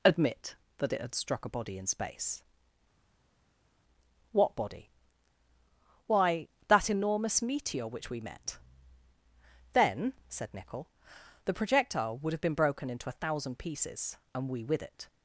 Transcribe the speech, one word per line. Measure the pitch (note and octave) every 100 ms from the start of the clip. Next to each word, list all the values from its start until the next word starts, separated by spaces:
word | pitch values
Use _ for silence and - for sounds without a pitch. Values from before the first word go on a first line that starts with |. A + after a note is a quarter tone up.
"Admit | G3 E3 C#3+ - - - _ -
that | C#3
it | C3
had | A#2+
struck | - - C3
a | A#2
body | B2 A2 F#2+
in |
space." | F#2+ - F#2+ - - - _ _ _ _ _ _ _ _ _ _ _ _ _ _ _ _ _ _ _
"What | - G3+ -
body?" | G#2 E2+ - _ _ _ _ _ _ _ _ _ _ _ -
"Why | G#3+ F3+ E3 - _ -
that | G#3 -
enormous | G3+ G#3 G#3+ A3 -
meteor | A#3 C#4+ - C3+ A2+
which | A#2 -
we | A#2+
met." | A2 - - - - - - - _ _ _ _ - - -
"Then," | B3+ D#3+ G2+ A#3+ - -
said | - G#2+
Nicholl, | G2+ - B2 - _ - - - - -
"the |
projectile | F#3 G#3+ C#4 - D3+ A2+ B2
would | D#3
have | D#3+
been | F3
broken | D3+ D3+ C#3 C3
into | A#2+ -
a |
thousand | - D#3+ D#3 C3+ B2
pieces, | F3 D3 - - - - _
and | B2+ C3+
we | B2+
with | A2+ D#3
it." | - - - _